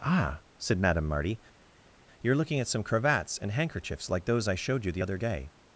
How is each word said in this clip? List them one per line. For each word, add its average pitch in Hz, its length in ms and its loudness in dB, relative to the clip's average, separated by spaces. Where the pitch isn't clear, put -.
"Ah!" 123 380 2
said 95 220 2
Madame 82 280 4
Marty, 76 320 0
"you're 123 160 2
looking 151 240 0
at 117 80 -2
some 107 160 0
cravats 117 540 0
and 104 140 -4
handkerchiefs 117 580 -4
like 90 160 0
those 117 200 2
I 95 100 2
showed 127 280 -2
you 90 80 0
the 92 120 -2
other 92 180 -2
day." 82 340 -4